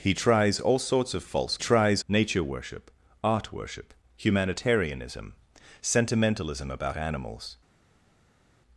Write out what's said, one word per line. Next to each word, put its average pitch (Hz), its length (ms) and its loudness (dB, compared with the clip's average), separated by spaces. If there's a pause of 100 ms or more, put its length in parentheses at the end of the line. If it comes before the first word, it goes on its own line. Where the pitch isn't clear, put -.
He 98 140 2
tries 107 440 4
all 127 200 2
sorts 127 340 0
of 92 100 -4
false - 360 -2
tries 107 500 4
nature 104 340 2
worship, - 480 -8 (320)
art 110 300 -2
worship, - 400 -12 (240)
humanitarianism, 87 1160 -2 (460)
sentimentalism 107 880 0
about 69 280 -4
animals. 69 580 -6 (1200)